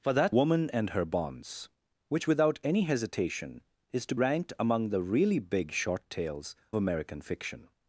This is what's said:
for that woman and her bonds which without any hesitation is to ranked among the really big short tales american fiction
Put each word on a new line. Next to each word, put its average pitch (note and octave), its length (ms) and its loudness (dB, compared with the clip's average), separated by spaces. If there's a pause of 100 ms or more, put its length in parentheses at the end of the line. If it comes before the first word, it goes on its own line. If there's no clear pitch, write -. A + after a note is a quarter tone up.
for C3+ 120 0
that C#3+ 220 4
woman D#3+ 420 4
and G#2+ 200 0
her F2+ 140 0
bonds D#2+ 640 -4 (380)
which D3+ 180 -2
without D#3 380 2
any F#3 200 2
hesitation A2+ 800 -2 (280)
is B2+ 140 -2
to C#3 100 -4
ranked C#3 440 0
among A2+ 320 0
the F#2+ 120 2
really D3 380 2
big F2+ 320 -2
short - 380 -4
tales D2+ 460 -6 (180)
american F2 460 -2
fiction - 480 -10 (200)